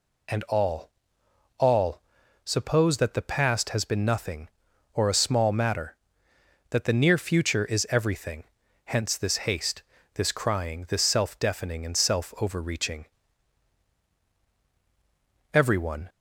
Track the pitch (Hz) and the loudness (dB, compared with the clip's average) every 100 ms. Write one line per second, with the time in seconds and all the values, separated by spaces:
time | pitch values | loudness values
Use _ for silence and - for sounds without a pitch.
0 | _ _ - 107 - 107 98 80 - _ | _ _ -6 -6 0 0 2 -2 -10 _
1 | _ _ _ _ _ - 131 117 90 - | _ _ _ _ _ 2 4 4 2 -4
2 | _ _ _ _ - 135 - 156 165 147 | _ _ _ _ -4 -4 2 4 4 2
3 | 123 - - - 135 117 - 110 - 104 | 0 0 -4 0 0 0 -2 -4 -2 0
4 | 107 113 - 78 82 _ _ _ _ - | 0 0 -4 -10 -14 _ _ _ _ 0
5 | 104 95 - 123 110 107 117 95 78 _ | 2 2 2 2 2 2 0 -2 -8 _
6 | _ _ _ _ _ _ _ 120 - 117 | _ _ _ _ _ _ _ -2 2 4
7 | 151 175 - 170 160 107 - 110 - 120 | 4 4 2 2 4 0 0 -2 0 0
8 | 110 92 - 80 - _ _ _ - 117 | 0 -4 -6 -10 -14 _ _ _ -4 -2
9 | 110 - 95 - - 90 - - _ _ | -2 -4 -2 -2 -2 -2 -4 -8 _ _
10 | _ - 95 - 117 101 85 82 87 98 | _ -4 -4 -2 -2 -2 -4 -8 -6 -2
11 | - 117 98 - 110 - 92 82 82 87 | 2 2 0 -2 -2 -2 -6 -6 -4 -2
12 | - 95 - - 104 90 82 82 - 80 | 0 0 -4 -6 -4 -4 -6 -4 -6 -6
13 | 78 _ _ _ _ _ _ _ _ _ | -14 _ _ _ _ _ _ _ _ _
14 | _ _ _ _ _ _ _ _ _ _ | _ _ _ _ _ _ _ _ _ _
15 | _ _ _ _ _ 151 127 95 82 78 | _ _ _ _ _ 2 4 2 0 -6
16 | 90 _ | -10 _